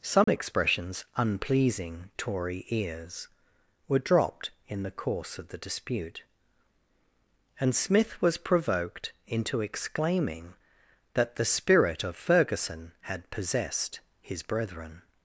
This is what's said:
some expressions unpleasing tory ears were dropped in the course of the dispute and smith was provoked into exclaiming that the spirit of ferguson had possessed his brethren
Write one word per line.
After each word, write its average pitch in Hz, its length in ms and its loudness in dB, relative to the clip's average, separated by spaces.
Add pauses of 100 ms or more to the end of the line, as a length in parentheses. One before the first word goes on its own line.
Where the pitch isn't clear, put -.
some - 300 4
expressions - 720 -2 (100)
unpleasing 101 960 0
tory 90 560 -4
ears 85 600 -6 (600)
were 135 100 2
dropped - 520 2 (180)
in 101 140 -4
the 95 80 -4
course - 480 -4
of 85 100 -14
the - 80 -10
dispute - 680 -6 (1400)
and 127 160 2
smith - 460 2
was 170 160 4
provoked 98 760 0 (140)
into 113 360 -2
exclaiming 104 920 -2 (640)
that - 220 2
the 117 100 0
spirit 117 580 4
of 90 100 -4
ferguson 90 760 2 (100)
had 92 280 -8
possessed - 680 -4 (200)
his - 220 -8
brethren 87 580 -6 (240)